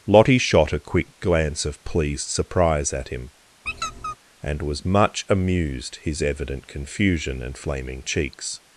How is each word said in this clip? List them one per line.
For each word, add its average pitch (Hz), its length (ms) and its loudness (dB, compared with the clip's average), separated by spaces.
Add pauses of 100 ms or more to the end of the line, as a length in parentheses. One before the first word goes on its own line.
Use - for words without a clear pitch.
Lottie 110 300 8
shot 82 360 4
a 76 60 -4
quick - 400 -2
glance 80 460 0
of 73 180 -6
pleased 73 460 -2
surprise 80 640 0
at 65 180 -8
him, 64 240 -10 (1120)
and 76 200 -4
was 76 240 -6
much 101 420 2
amused 90 720 0
his 78 200 -4
evident 71 460 -4
confusion 73 760 -2
and 64 160 -10
flaming 65 460 -8
cheeks. - 560 -6 (160)